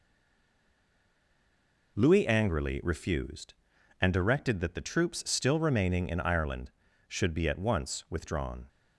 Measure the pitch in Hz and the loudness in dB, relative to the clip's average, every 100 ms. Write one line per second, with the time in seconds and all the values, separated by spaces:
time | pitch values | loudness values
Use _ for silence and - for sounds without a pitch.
0 | _ _ _ _ _ _ _ _ _ _ | _ _ _ _ _ _ _ _ _ _
1 | _ _ _ _ _ _ _ _ _ 104 | _ _ _ _ _ _ _ _ _ 2
2 | 127 196 139 110 107 78 69 67 - 85 | 6 6 4 2 2 0 -2 -2 -2 -2
3 | - 78 - - - - _ _ _ _ | 0 -2 -2 -10 -16 -20 _ _ _ _
4 | 92 90 90 135 - 98 85 - - - | 2 4 2 2 0 -2 -2 -4 -4 -2
5 | 131 - - - 123 156 160 120 92 90 | -2 -4 -4 -2 0 0 2 2 2 0
6 | 87 85 87 85 73 64 64 _ _ _ | 0 -2 0 0 -2 -6 -10 _ _ _
7 | _ - 92 82 80 73 101 98 67 - | _ -2 -2 0 -2 0 -2 -2 -4 -10
8 | - 85 - 78 65 62 62 _ _ | -8 -10 -6 -6 -6 -10 -16 _ _